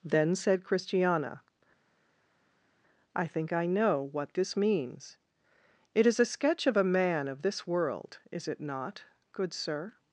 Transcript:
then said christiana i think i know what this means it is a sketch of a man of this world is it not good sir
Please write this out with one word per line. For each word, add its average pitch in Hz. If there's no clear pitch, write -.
then 156
said 185
christiana 180
i 175
think 160
i 170
know 175
what 147
this 185
means 196
it 220
is 233
a 240
sketch -
of 214
a 202
man 180
of 139
this 190
world 165
is -
it 151
not 139
good 190
sir 160